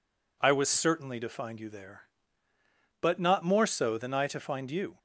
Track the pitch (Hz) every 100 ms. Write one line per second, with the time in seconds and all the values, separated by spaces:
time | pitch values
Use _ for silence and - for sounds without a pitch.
0 | _ _ _ _ 139 139 139 - 160 165
1 | 135 120 117 - 117 113 110 104 95 101
2 | _ _ _ _ _ _ _ _ _ _
3 | 160 180 175 190 170 202 220 - 120 113
4 | 127 135 143 147 - 135 131 165 202 87